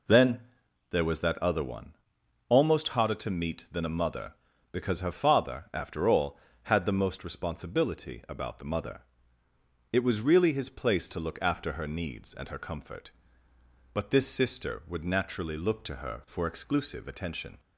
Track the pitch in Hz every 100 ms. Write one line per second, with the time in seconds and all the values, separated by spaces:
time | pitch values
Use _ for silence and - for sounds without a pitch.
0 | - 113 127 113 - _ _ _ _ 87
1 | 82 80 82 - 87 80 65 55 73 -
2 | _ _ _ _ _ 123 156 156 - 123
3 | 110 104 110 90 85 - - 87 82 82
4 | 82 62 52 _ _ _ _ 90 - 87
5 | 90 - 143 139 78 64 - 78 - 76
6 | 98 92 71 - _ _ - 104 90 98
7 | 95 - 85 - 87 80 87 127 139 82
8 | - 60 - 67 62 - 71 82 - -
9 | _ _ _ _ _ _ _ _ _ 123
10 | 123 107 123 180 175 139 127 - 123 95
11 | - - 80 - 90 82 - 76 76 80
12 | 80 55 - - 71 69 - 78 - -
13 | - _ _ _ _ _ _ _ _ 104
14 | - 135 135 - 127 - 71 55 78 85
15 | 85 95 - - 80 78 92 110 - 67
16 | 67 58 - - 85 - - 143 - 58
17 | 50 - 87 80 - - _